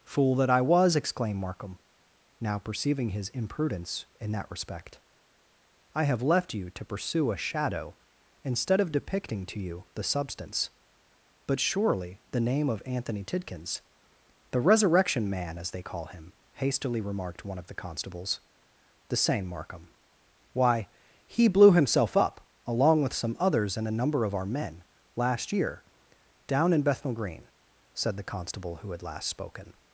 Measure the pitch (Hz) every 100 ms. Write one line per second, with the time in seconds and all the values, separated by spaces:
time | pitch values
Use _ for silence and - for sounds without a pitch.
0 | - - 135 131 127 127 127 175 185 156
1 | - - 113 101 92 90 98 92 _ _
2 | _ _ _ _ 110 104 - 107 143 139
3 | 120 101 95 131 107 - 151 92 87 -
4 | - _ 107 107 - - - 85 - -
5 | _ _ _ _ _ _ _ _ _ 156
6 | 147 120 131 180 - 107 90 - - 101
7 | - 165 139 92 - 156 143 90 76 -
8 | _ _ _ _ 139 123 - 190 180 143
9 | - 196 - 104 92 104 92 87 - -
10 | - 143 143 - - - - _ _ _
11 | _ _ _ _ - 135 - 190 214 104
12 | 90 95 _ 123 117 139 147 110 - 127
13 | 117 104 98 - - 82 82 - _ _
14 | _ _ _ _ _ 123 143 214 202 170
15 | 185 127 101 95 85 85 82 92 - 90
16 | 80 87 80 _ _ - 135 135 131 117
17 | 101 98 90 - 101 92 87 - 92 -
18 | 98 87 95 - _ _ _ _ _ _
19 | _ - - 120 92 87 - 82 82 _
20 | _ _ _ _ _ 131 123 117 101 _
21 | _ _ _ - 233 185 208 175 143 147
22 | 113 - 87 - - _ - 117 143 160
23 | 135 - 113 110 185 139 104 113 110 110
24 | 135 147 107 98 95 135 110 85 - _
25 | _ - 123 120 - 202 107 - _ _
26 | _ _ _ _ - 135 175 160 143 135
27 | 139 113 104 78 - _ _ _ _ -
28 | 117 98 - 95 85 - 90 82 101 85
29 | 85 76 - - 92 - 87 - _